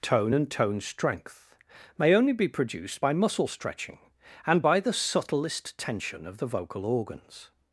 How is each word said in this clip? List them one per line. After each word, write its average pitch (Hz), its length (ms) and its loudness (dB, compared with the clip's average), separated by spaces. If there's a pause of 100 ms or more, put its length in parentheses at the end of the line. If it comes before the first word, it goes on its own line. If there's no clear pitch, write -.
Tone 113 340 2
and 143 180 2
tone 104 300 0
strength - 760 -6 (400)
may 160 180 6
only 262 180 6
be 214 160 0
produced 98 540 -4
by 139 140 2
muscle 185 340 2
stretching - 500 -10 (480)
and 165 160 4
by 160 200 4
the 208 120 -2
subtlest - 840 -2
tension 90 480 -8
of 95 120 -12
the 139 80 -4
vocal 98 400 -4
organs. - 640 -6 (220)